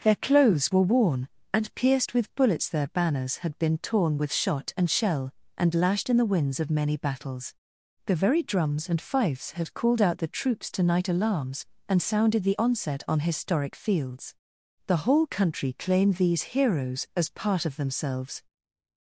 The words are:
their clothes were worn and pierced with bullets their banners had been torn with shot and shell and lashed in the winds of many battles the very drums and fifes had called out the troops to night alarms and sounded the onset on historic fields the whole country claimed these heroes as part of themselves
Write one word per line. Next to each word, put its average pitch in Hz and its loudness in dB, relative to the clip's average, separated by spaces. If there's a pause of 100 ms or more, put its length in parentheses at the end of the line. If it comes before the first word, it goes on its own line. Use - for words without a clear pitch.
their 214 4
clothes 254 4
were 185 4
worn 180 2 (260)
and 214 -2
pierced 262 0
with 240 0
bullets 233 2
their 147 -2
banners 143 -2
had 156 -6
been 160 2
torn 165 0
with 143 -2
shot - -4
and 175 0
shell 143 0 (280)
and 170 2
lashed 185 0
in 240 4
the 240 4
winds 151 0
of 151 -2
many 151 0
battles 131 -6 (540)
the 190 0
very 220 2
drums 151 -2
and 170 2
fifes 185 -2
had 170 -6
called 233 2
out 180 2
the 160 -2
troops - -4
to 185 0
night 175 2
alarms 175 -2 (200)
and 185 2
sounded 214 0
the 196 0
onset 214 -2
on 156 2
historic 156 -2
fields 135 -4 (500)
the 160 0
whole 294 4
country 160 -2
claimed 185 2
these 175 0
heroes 151 -2
as 170 -2
part 196 -2
of 139 -4
themselves 135 -4 (680)